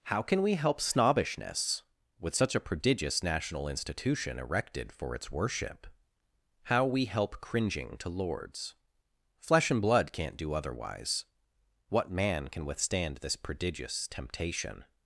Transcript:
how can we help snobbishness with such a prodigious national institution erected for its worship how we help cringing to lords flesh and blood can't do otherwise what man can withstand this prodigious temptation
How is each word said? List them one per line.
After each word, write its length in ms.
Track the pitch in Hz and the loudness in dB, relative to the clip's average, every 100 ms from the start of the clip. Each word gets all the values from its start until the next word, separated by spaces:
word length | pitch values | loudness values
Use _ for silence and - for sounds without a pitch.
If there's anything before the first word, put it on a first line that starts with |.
how 180 | - 101 | -2 -4
can 200 | - 190 | 2 2
we 140 | 214 | 2
help 260 | 185 151 151 | 2 2 0
snobbishness 1000 | - 135 120 131 85 - - - - - _ _ _ _ | 0 4 6 6 2 -4 -6 -4 -2 -4 _ _ _ _
with 160 | 82 | -4
such 200 | - 131 | 2 2
a 40 | 120 | 2
prodigious 640 | - 80 127 127 71 - | -2 0 2 2 0 0
national 440 | 90 80 - 78 73 | 0 0 -2 -4 -4
institution 720 | 69 - - - 147 - 62 | -4 -4 -2 0 0 -2 -6
erected 540 | 62 92 - 65 58 | -2 -2 -2 -8 -8
for 240 | - 64 | -8 -6
its 160 | 60 - | -6 -6
worship 560 | 69 104 - - 80 - - _ _ _ _ _ _ | -2 -2 -2 -6 -8 -18 -20 _ _ _ _ _ _
how 220 | - 120 | 0 2
we 200 | 131 135 | 4 2
help 360 | 123 110 104 - | 0 2 0 -2
cringing 560 | - 120 104 73 62 - | -2 0 2 0 -6 -8
to 100 | 87 | -6
lords 680 | 90 92 76 - - - - _ _ _ _ _ _ | -2 -2 -2 -6 -10 -12 -14 _ _ _ _ _ _
flesh 320 | - 160 - | 4 6 6
and 100 | 123 | 4
blood 300 | 101 117 73 | 6 6 4
can't 260 | - 78 - | -2 -4 -4
do 160 | 78 | -2
otherwise 720 | 76 67 60 52 50 57 - - _ _ _ _ _ _ | -2 -2 -6 -8 -6 -4 -4 -4 _ _ _ _ _ _
what 220 | 104 - | 2 2
man 360 | 90 101 80 67 | 2 2 2 -2
can 180 | - | -6
withstand 520 | 73 71 - 95 80 67 | -6 -2 0 2 0 -2
this 180 | - | -4
prodigious 720 | - - 76 90 76 - - - | -4 -4 -2 -2 -2 -6 -6 -6
temptation 760 | - 65 - 85 - 55 50 - _ | -8 -10 -4 -4 -4 -6 -10 -16 _